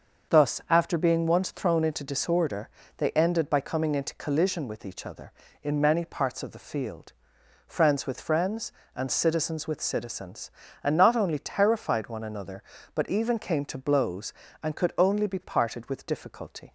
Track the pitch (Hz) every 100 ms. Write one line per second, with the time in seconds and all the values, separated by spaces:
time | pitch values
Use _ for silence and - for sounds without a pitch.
0 | _ _ _ 160 135 - - 170 165 160
1 | 170 165 165 175 185 - 175 165 160 151
2 | 139 135 - 175 165 101 110 - - -
3 | 151 151 170 170 147 143 - 160 160 143
4 | 135 - - 143 185 175 127 107 95 -
5 | - 82 - _ - _ 147 147 147 165
6 | 165 - 135 - 117 - - 147 120 80
7 | - _ _ _ _ _ _ - 156 143
8 | - 123 - 160 190 220 - _ _ -
9 | 131 - 170 160 156 160 - 151 - 123
10 | 117 - 92 98 - - - - 143 156
11 | 202 240 185 151 - - 208 226 - 117
12 | 107 113 110 107 92 95 - - - -
13 | - 202 226 233 - 151 143 139 147 143
14 | 110 92 - - - - 156 151 180 -
15 | 190 208 208 190 - 143 117 120 117 135
16 | - - 113 - 85 - -